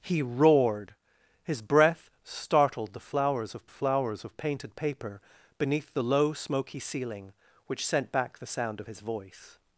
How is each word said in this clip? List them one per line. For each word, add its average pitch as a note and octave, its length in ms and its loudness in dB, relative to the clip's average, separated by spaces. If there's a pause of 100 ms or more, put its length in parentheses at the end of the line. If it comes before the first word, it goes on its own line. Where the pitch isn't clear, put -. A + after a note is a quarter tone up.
He E3 220 -2
roared; B2 720 4 (480)
his C#3 180 -6
breath D3+ 480 4 (140)
startled C3 720 0
the - 60 -12
flowers C#3 540 -2
of - 140 -14
flowers C3+ 560 -2
of - 140 -14
painted C#3+ 400 -8
paper A#2+ 440 -6 (380)
beneath C#3+ 340 -2
the C3+ 100 -2
low C#3+ 300 2
smoky C3+ 460 -6
ceiling G#2+ 540 -8 (340)
which - 180 -6
sent C#3 260 -2
back B2+ 280 -2
the B2 80 -12
sound A2 320 -4
of G#2 100 -12
his G#2+ 140 -14
voice. G#2 580 -8 (180)